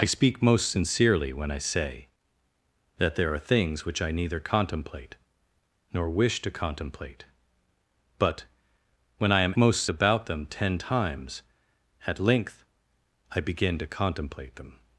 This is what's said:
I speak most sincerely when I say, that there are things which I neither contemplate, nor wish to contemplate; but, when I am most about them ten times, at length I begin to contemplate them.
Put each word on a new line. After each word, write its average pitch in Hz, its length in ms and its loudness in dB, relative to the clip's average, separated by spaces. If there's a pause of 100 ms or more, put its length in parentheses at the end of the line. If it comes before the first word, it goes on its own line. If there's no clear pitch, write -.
I 110 40 4
speak - 360 2
most 117 300 4
sincerely 90 600 2
when 73 200 -4
I 71 80 -4
say, 71 480 -4 (920)
that 85 180 0
there 82 200 0
are 73 40 -4
things 85 460 0
which 82 160 -6
I 85 80 -4
neither 82 300 -4
contemplate, - 760 -4 (760)
nor 85 160 -2
wish 107 320 0
to - 80 -6
contemplate; 76 760 -8 (920)
but, 87 280 2 (760)
when 104 120 2
I 98 100 6
am 92 140 2
most 117 340 6
about 101 380 2
them 78 180 -4
ten 92 320 -2
times, 85 680 -4 (680)
at 85 100 -4
length 110 460 0 (680)
I - 80 -2
begin 87 400 0
to 71 80 -6
contemplate - 680 -4
them. - 240 -18 (180)